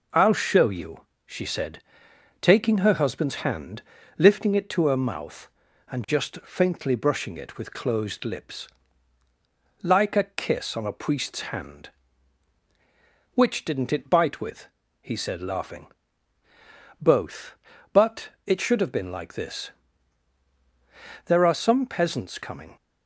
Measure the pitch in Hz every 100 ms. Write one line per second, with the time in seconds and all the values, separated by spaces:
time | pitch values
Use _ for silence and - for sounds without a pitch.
0 | _ 160 202 208 - 190 123 90 80 -
1 | _ _ _ - 95 - 78 80 _ _
2 | _ _ _ _ - 214 220 208 202 170
3 | 139 - 147 - 147 87 73 107 _ -
4 | - - 175 202 214 202 196 - 156 131
5 | 127 78 78 - - _ _ _ _ 127
6 | 110 147 - - - - 185 175 135 120
7 | 147 - - 78 67 - 110 - 131 113
8 | 107 - 117 90 - - - _ _ _
9 | _ _ _ _ _ _ _ _ 175 185
10 | 208 208 190 - - 110 - - 104 -
11 | - 143 - - - 101 71 71 - _
12 | _ _ _ _ _ _ _ _ _ _
13 | _ _ _ - 254 - - 135 123 151
14 | - 170 160 - 147 - - _ _ _
15 | - 113 - 90 92 95 - 73 71 _
16 | _ _ _ _ _ _ - - - _
17 | 156 127 80 - - - _ - _ 190
18 | 220 - - _ - 185 - 240 165 107
19 | 92 90 85 - 87 - - _ _ _
20 | _ _ _ _ _ _ _ _ _ -
21 | - - - 175 175 160 - 254 254 -
22 | 170 131 95 - - 87 80 - _ _